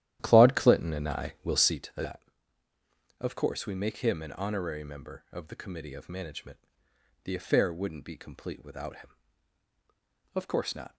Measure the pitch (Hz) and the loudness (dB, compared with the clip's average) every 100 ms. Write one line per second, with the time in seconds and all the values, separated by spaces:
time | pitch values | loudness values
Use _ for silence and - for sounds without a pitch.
0 | _ _ - 113 127 - 127 107 82 76 | _ _ 8 10 10 8 6 6 2 -2
1 | 73 - 73 - 87 76 - 76 - - | -2 -4 -6 -6 -2 2 2 0 -8 -8
2 | 78 - _ _ _ _ _ _ _ _ | -8 -8 _ _ _ _ _ _ _ _
3 | _ _ 127 - 143 - - 95 104 - | _ _ -8 -2 -2 -2 -6 -4 -4 0
4 | 120 85 78 - 101 104 87 76 73 71 | -2 -2 -8 -6 -4 -4 -4 -6 -8 -10
5 | 73 71 _ 87 78 - 98 85 73 67 | -12 -16 _ -12 -12 -12 -10 -10 -10 -12
6 | - 90 85 76 - 67 _ _ _ _ | -10 -8 -8 -10 -14 -18 _ _ _ _
7 | _ _ - 92 - 135 95 85 98 78 | _ _ -6 -6 2 2 2 -2 -6 -6
8 | 69 76 - 71 90 - 73 69 73 - | -12 -12 -14 -10 -10 -10 -12 -10 -10 -10
9 | - _ _ _ _ _ _ _ _ _ | -20 _ _ _ _ _ _ _ _ _
10 | _ _ _ 190 185 - - - - | _ _ _ -8 -2 -4 -2 -8 -12